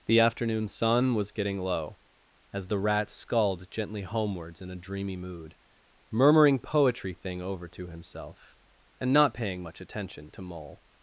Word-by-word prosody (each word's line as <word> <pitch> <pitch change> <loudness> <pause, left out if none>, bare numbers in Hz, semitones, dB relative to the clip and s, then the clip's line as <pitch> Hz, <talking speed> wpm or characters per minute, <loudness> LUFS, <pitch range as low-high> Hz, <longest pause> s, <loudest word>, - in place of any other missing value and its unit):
The 115 +1 +6
afternoon 115 -1 +2
sun 120 +4 +2
was 105 -1 -1
getting 100 -2 -2
low 90 -5 -3 0.6
as 100 -2 -5
the 100 0 0
Rat 105 +1 +1
sculled 95 -6 -1
gently 105 -1 -4
homewards 95 -5 -4
in 90 - -9
a 90 - -8
dreamy 95 +1 -6
mood, 90 -3 -10 0.5
murmuring 140 +3 +7
poetry 125 -10 +1
thing 90 0 -7
over 90 -1 -6
to 90 +1 -10
himself, 85 -1 -12 0.4
and 130 +1 +1
not 145 -4 +7
paying 95 -7 -4
much 85 -2 -11
attention 75 +1 -9
to - - -14
Mole. 85 -5 -11
100 Hz, 160 wpm, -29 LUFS, 90-115 Hz, 0.6 s, murmuring